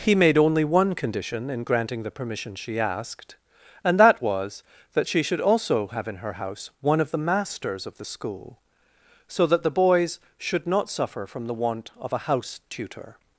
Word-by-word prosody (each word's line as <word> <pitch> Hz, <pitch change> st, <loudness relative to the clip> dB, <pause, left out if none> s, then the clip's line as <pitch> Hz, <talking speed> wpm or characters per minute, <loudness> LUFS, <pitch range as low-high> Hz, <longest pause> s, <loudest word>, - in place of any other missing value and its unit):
He 210 Hz, -2 st, +5 dB
made 165 Hz, -5 st, +7 dB
only 155 Hz, +1 st, +5 dB
one 185 Hz, +5 st, +3 dB
condition 115 Hz, +2 st, -5 dB
in 120 Hz, -3 st, -5 dB
granting 115 Hz, 0 st, -1 dB
the 110 Hz, -, -6 dB
permission 110 Hz, -4 st, -8 dB
she 110 Hz, +3 st, -6 dB
asked, 105 Hz, -5 st, -4 dB, 0.5 s
and 180 Hz, +2 st, +3 dB
that 225 Hz, +1 st, +10 dB
was, 100 Hz, 0 st, -3 dB, 0.3 s
that -, -, +2 dB
she 165 Hz, -, +2 dB
should 175 Hz, +3 st, -1 dB
also 210 Hz, -, +2 dB
have 110 Hz, 0 st, -7 dB
in 110 Hz, -3 st, -7 dB
her 105 Hz, +3 st, -7 dB
house 95 Hz, +2 st, -9 dB
one 150 Hz, +2 st, +3 dB
of 155 Hz, -1 st, 0 dB
the 165 Hz, -, -2 dB
masters 170 Hz, -, -2 dB
of -, -, -12 dB
the -, -, -12 dB
school, -, -, -10 dB, 0.7 s
so 175 Hz, -, +2 dB
that 170 Hz, +1 st, +3 dB
the 160 Hz, -, +1 dB
boys 175 Hz, 0 st, +3 dB, 0.2 s
should 175 Hz, -2 st, -3 dB
not 195 Hz, +4 st, 0 dB
suffer 100 Hz, -, -4 dB
from 115 Hz, +4 st, -9 dB
the 120 Hz, -, -3 dB
want 115 Hz, -1 st, -4 dB
of -, -, -7 dB
a -, -, -1 dB
house -, -, -3 dB
tutor. -, -, -11 dB
140 Hz, 195 wpm, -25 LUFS, 110-175 Hz, 0.7 s, that